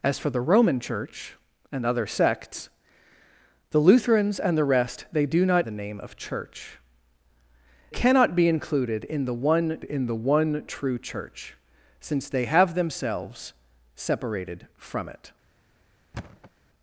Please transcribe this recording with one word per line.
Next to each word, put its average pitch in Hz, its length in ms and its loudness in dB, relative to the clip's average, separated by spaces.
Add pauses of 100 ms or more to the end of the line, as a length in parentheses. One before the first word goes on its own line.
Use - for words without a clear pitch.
As 139 140 0
for 143 140 -2
the 123 100 0
Roman 165 380 4
Church - 560 -8 (360)
and 131 140 -4
other 117 220 0
sects - 640 -2 (1000)
(the 151 100 2
Lutherans 208 600 4
and 170 180 2
the 156 60 2
rest 127 480 0
they 147 160 0
do 170 180 2
not 180 220 2
the 117 100 -4
name 104 300 -8
of - 160 -14
church), - 640 -10 (1120)
cannot 254 460 4
be 170 120 6
included 127 560 0
in 143 220 -4
the 123 100 -2
one 160 480 0
in 135 240 -4
the 113 100 -2
one 147 500 0
true 127 300 -4
Church, - 580 -12 (460)
since 143 260 -4
they 127 160 -2
have 165 320 2
themselves 113 800 -4 (420)
separated 104 800 -4
from 98 320 -8
it. - 240 -18 (1500)